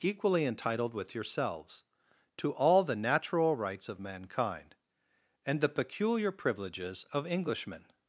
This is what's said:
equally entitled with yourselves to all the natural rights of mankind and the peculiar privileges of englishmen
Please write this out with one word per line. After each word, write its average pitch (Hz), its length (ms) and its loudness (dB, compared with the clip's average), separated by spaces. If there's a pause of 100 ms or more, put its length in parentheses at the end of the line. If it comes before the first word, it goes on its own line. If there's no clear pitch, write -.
equally 185 420 2
entitled 117 480 0
with 101 220 -6
yourselves 107 680 -4 (540)
to 147 140 0
all 170 320 6
the 147 120 0
natural 156 600 2
rights 98 340 -4
of 95 120 -8
mankind 95 760 -4 (680)
and 143 160 0
the 147 80 4
peculiar 208 640 0
privileges 95 800 -4
of 143 140 -2
englishmen 151 640 -4 (160)